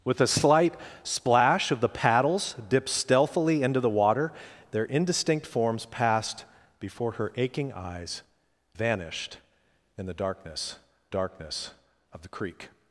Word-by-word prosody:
With 130 +1 -1
a 130 - +6
slight 155 +5 +5 0.3
splash - - +4
of - - 0
the - - +2
paddles 180 +8 +2
dipped 130 0 +2
stealthily 155 +4 +3
into 130 +1 +2
the 125 -2 +2
water, 110 +9 +2 0.4
their 110 +1 -1
indistinct 160 +1 +1
forms 115 -3 -1
passed 115 -1 -1 0.3
before 105 +4 -6
her 105 -1 -5
aching 130 +3 -2
eyes 90 -2 -9 0.5
vanished 110 -8 -4 0.6
in 95 - -9
the 90 - -8
darkness 95 -4 -6 0.3
darkness 95 -6 -6 0.4
of - - -18
the - - -19
creek. - - -10
115 Hz, 130 wpm, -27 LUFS, 100-140 Hz, 0.6 s, a